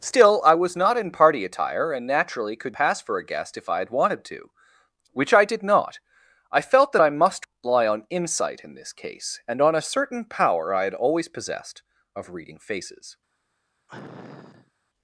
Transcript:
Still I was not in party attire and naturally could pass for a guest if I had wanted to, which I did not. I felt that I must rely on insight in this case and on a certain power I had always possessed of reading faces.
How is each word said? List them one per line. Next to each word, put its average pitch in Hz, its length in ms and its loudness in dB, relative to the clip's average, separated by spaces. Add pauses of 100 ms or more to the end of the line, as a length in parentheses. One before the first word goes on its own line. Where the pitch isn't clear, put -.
Still 214 420 6
I 160 120 8
was 175 200 -2
not 202 220 0
in 202 140 -6
party 151 340 4
attire 90 480 -4
and 123 140 -8
naturally 127 480 -2
could 113 200 -12
pass 160 280 -2
for 101 180 -4
a 87 60 -8
guest - 320 -8
if 101 120 -12
I 87 120 -2
had 95 100 -6
wanted 165 360 -2
to, - 240 -16 (640)
which 139 220 0
I 208 100 8
did 220 200 -4
not. 196 340 0 (540)
I 147 80 2
felt 277 320 2
that 190 100 4
I 156 80 6
must 156 380 0 (180)
rely 120 220 2
on 107 240 -2
insight 165 540 -4
in 76 100 -18
this - 180 -20
case - 560 -14
and 123 140 -2
on 160 120 4
a 151 80 -2
certain 247 440 -6
power 95 480 -2
I 95 100 0
had 95 100 -4
always 160 340 -2
possessed - 540 -12 (320)
of 95 160 -14
reading 80 280 -16
faces. - 580 -12 (1900)